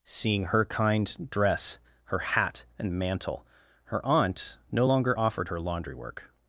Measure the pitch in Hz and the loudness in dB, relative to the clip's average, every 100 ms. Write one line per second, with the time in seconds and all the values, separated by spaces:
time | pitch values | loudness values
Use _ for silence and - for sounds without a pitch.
0 | - - 117 101 90 110 107 - 107 107 | -4 0 2 2 2 2 2 2 2 2
1 | 104 - 156 101 101 82 - - _ _ | 0 -4 -4 2 2 4 0 0 _ _
2 | - 95 - 113 98 - - - 107 90 | -6 -4 0 0 0 -4 -14 -6 -4 -2
3 | 92 95 - 69 _ _ _ _ - 107 | -2 -2 -4 -8 _ _ _ _ -6 -4
4 | 127 156 98 95 - - _ 113 131 135 | 2 2 2 -2 -8 -12 _ 0 2 4
5 | 123 113 110 - 92 85 85 85 80 65 | 2 2 0 -2 -6 -4 -4 -4 -6 -10
6 | 58 - - _ | -12 -14 -20 _